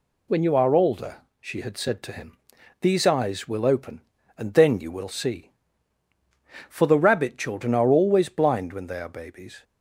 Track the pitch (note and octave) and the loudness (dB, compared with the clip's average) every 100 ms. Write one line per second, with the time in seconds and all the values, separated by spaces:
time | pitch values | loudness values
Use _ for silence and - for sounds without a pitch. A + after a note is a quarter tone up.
0 | _ _ _ F3 E3 C#3 B2+ D#3 F3+ A2 | _ _ _ -2 2 2 4 4 2 -2
1 | - - _ _ - G2 G2 G#2 - A2 | -10 -16 _ _ -12 -10 -10 -8 -6 -6
2 | - - D#2 _ _ _ - _ F3+ F#3 | -10 -16 -18 _ _ _ -20 _ 0 2
3 | F#3 C#3+ G#2+ G2 - G#2+ A#2+ C3 - D#2+ | 2 2 -2 -6 -6 -2 0 0 -2 -18
4 | _ _ _ - G#2 G2+ D#3 G#2 D#2+ F2+ | _ _ _ -12 0 4 6 4 -6 -10
5 | F#2+ - C3+ F#2+ _ _ _ _ _ _ | -10 -6 -6 -8 _ _ _ _ _ _
6 | _ _ _ _ _ - - - D#3 D3+ | _ _ _ _ _ -20 -20 -2 2 4
7 | F#3 G#3+ C3 - - G2+ A#2+ A#2+ A#2+ D3 | 4 2 -2 -6 -10 -6 -2 2 4 4
8 | G3 G3 E3+ - D#3 A2+ F#2 F#2+ F2 F2+ | 4 2 0 0 0 0 -6 -10 -10 -10
9 | E2+ E2 E2 F#2 F#2 - _ _ | -10 -12 -16 -18 -20 -20 _ _